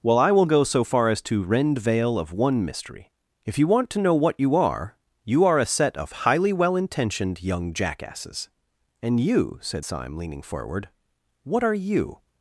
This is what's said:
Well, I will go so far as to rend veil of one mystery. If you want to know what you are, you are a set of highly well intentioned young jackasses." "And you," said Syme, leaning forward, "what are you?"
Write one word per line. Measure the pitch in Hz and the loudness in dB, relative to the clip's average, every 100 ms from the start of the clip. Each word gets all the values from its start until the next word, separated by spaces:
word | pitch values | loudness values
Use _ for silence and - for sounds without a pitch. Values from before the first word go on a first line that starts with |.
Well, | 117 117 | 4 4
I | 156 | 6
will | 202 175 | 4 6
go | 151 | 4
so | 139 135 | 4 0
far | 117 127 113 | 2 2 2
as | 107 | 0
to | - 107 | -2 -2
rend | 90 117 151 135 | 2 2 2 0
veil | 110 113 120 113 | 0 0 0 -2
of | 80 | -4
one | 90 135 127 | 0 0 2
mystery. | 85 - - - - _ _ _ | -2 -6 -14 -18 -20 _ _ _
If | - 123 | -8 0
you | 156 | 2
want | 226 247 | 2 0
to | 208 | 0
know | 190 | 2
what | 160 156 - | 4 2 2
you | 135 | 2
are, | 156 123 58 87 _ _ _ | 2 2 -2 -8 _ _ _
you | - 139 | -2 2
are | 190 156 | 4 4
a | |
set | 117 - 143 | 0 0 0
of | - 76 | -2 -10
highly | - 120 147 196 | -2 0 2 2
well | 190 175 | 2 0
intentioned | 185 185 - 113 - 95 87 | 0 -2 -2 -2 -2 -4 -4
young | 92 87 87 | -4 -4 -4
jackasses." | 82 90 - - - - - - _ _ _ _ _ | -4 -4 -4 -14 -12 -12 -12 -14 _ _ _ _ _
"And | 117 120 | -2 0
you," | 156 233 64 - | 2 2 0 -6
said | - 80 | -8 -8
Syme, | 73 78 64 78 | -8 -8 -8 -8
leaning | 85 69 | -8 -10
forward, | - 80 57 92 101 _ _ _ _ _ | -8 -10 -6 -8 -10 _ _ _ _ _
"what | 131 220 | -6 -2
are | 233 | -2
you?" | 214 190 185 87 - _ _ | -2 -2 -2 -2 -8 _ _